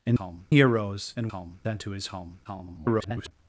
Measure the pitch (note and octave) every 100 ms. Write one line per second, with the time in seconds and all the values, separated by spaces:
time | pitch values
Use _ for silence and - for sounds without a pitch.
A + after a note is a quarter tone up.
0 | - A#2 F#2 F2 F#2+ D3 C3+ A2+ G#2 G2+
1 | - - A2+ G2 E2+ F2+ A2 G#2 G#2 G2
2 | - F#2+ F2 F2+ - F#2+ F2 E2+ D#2 A2
3 | G2+ A2+ - _